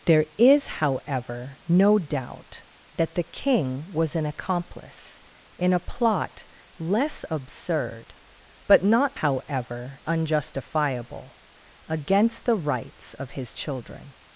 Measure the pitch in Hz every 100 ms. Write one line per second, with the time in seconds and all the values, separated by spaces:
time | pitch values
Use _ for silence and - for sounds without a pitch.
0 | - 156 156 - 247 285 - - 147 131
1 | - 135 120 120 127 135 - 175 202 214
2 | 156 139 123 - - - - - - -
3 | 165 - - - 277 240 131 131 165 165
4 | 160 165 151 - - 175 - - - -
5 | - - - - - - 180 180 - -
6 | 233 185 127 - - - - - 165 208
7 | 294 - - 156 131 - - 160 117 107
8 | - - - - - - - 196 202 233
9 | 269 - 147 135 - 139 120 120 123 135
10 | - 165 156 151 - 139 - 156 147 127
11 | 117 - 131 - - - - - - 160
12 | 143 196 226 - - 220 147 127 139 -
13 | - - 139 - 123 - - 131 - 127
14 | 139 - -